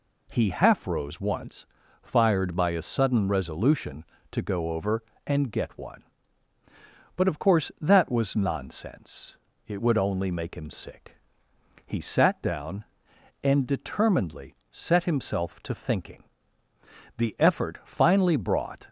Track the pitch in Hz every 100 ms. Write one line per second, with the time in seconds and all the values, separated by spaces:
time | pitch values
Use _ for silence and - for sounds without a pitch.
0 | _ _ _ - 104 87 165 - - 82
1 | 73 73 98 127 - - - _ _ _
2 | - 120 113 98 92 85 87 85 - -
3 | 135 120 98 98 85 80 120 151 - 80
4 | - _ _ - 92 90 82 82 98 113
5 | _ _ - 143 135 107 82 - 64 55
6 | _ _ _ _ _ _ _ - - -
7 | _ - 185 160 196 170 - - 156 196
8 | - 120 110 113 98 78 67 - 65 -
9 | - - - - _ _ - 101 113 107
10 | 98 95 95 87 85 - 78 - - -
11 | - _ _ _ _ _ _ - _ 98
12 | - - 156 - 98 78 73 98 - _
13 | _ _ _ _ 139 143 127 139 - -
14 | 220 165 87 67 69 _ _ - - 175
15 | 175 147 - 98 87 - - 117 - 104
16 | - - - _ _ _ _ _ _ -
17 | - - 117 - 160 - 82 - - -
18 | 143 196 185 151 90 87 58 - -